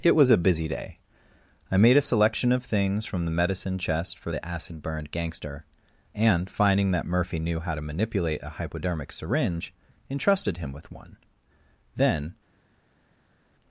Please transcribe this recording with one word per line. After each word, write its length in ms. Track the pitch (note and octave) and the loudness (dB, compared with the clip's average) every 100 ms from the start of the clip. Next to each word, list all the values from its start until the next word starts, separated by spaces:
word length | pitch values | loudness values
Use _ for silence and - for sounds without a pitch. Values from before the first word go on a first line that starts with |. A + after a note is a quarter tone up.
It 120 | E3+ | 4
was 160 | D#3+ B2+ | 6 6
a 60 | G2+ | 6
busy 300 | F2 E2 D#2 | 4 0 -2
day. 300 | A#1+ - - _ _ _ _ _ _ _ | -6 -8 -16 _ _ _ _ _ _ _
I 60 | F#2+ | 4
made 180 | A#2 | 6
a 60 | C3+ | 6
selection 500 | - A2+ G#2+ - B2 | 4 4 2 2 0
of 140 | B2 | 0
things 400 | - G#2 G2 G2+ | 0 0 0 -2
from 200 | - F2+ | -2 -2
the 60 | E2 | 0
medicine 460 | E2 F2 F#2 F#2+ F#2 | 0 0 0 -2 -4
chest 400 | - D#2+ E2+ - | -2 -2 -2 -8
for 160 | E2+ | -6
the 120 | E2 E2+ | -6 -4
acid 340 | E2+ - D#2+ | -6 -6 -8
burned 300 | D#2+ D#2 D2+ | -6 -6 -4
gangster; 540 | E2+ E2 - D2+ C#2+ - _ _ _ _ | -4 -4 -4 -8 -10 -14 _ _ _ _
and, 380 | G#2 A2+ F2 F#2 | 0 2 2 -2
finding 400 | - G2+ G2 G2 | 2 4 4 2
that 160 | F2+ - | 0 0
Murphy 320 | F2+ E2+ E2 | -2 0 -2
knew 220 | E2 E2 | -2 -2
how 120 | E2 | -4
to 80 | D2+ | -6
manipulate 640 | D2+ D#2 A2 G2+ E2+ D#2 | -4 -4 -2 0 -2 -2
a 160 | D2+ - | -6 -8
hypodermic 520 | E2 E2 F2 E2 D2+ | -8 -4 -4 -4 -6
syringe, 600 | - D#2+ C#3+ A#2+ E2+ - _ _ _ _ | -8 -4 -2 0 -4 -8 _ _ _ _
entrusted 520 | C#3 - G3 - E2 | -2 0 0 -2 -4
him 120 | D2 | -8
with 200 | C#2+ - | -10 -14
one. 260 | - - - _ _ _ _ _ _ _ | -16 -16 -20 _ _ _ _ _ _ _
Then 400 | - C3+ E2 D2+ - _ _ _ _ _ _ _ _ _ _ _ _ _ | 0 2 2 -2 -10 _ _ _ _ _ _ _ _ _ _ _ _ _